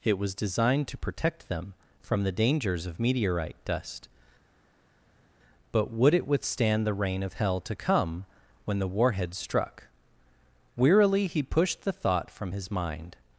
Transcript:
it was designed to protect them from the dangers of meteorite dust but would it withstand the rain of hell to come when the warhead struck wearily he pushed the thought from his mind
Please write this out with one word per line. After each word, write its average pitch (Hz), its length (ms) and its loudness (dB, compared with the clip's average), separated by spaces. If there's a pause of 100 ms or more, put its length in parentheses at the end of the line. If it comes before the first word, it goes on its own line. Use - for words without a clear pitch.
it 104 140 2
was 98 160 -2
designed 120 540 0
to - 100 -10
protect - 500 -4
them 87 260 -6 (280)
from 101 220 0
the 95 80 2
dangers 107 560 0
of 87 140 -6
meteorite 104 680 0
dust - 420 -6 (1600)
but 107 180 2
would 120 240 4
it 165 140 0
withstand 110 580 0
the 104 80 0
rain 95 300 0
of 95 100 -6
hell 95 280 0
to - 140 -8
come 95 500 0 (400)
when 101 120 -2
the 98 100 0
warhead 95 460 0
struck - 500 -4 (920)
wearily 196 500 4
he 156 180 -2
pushed - 400 0
the 190 80 -2
thought 90 380 0
from 95 220 -8
his 95 200 -6
mind 85 460 -4 (220)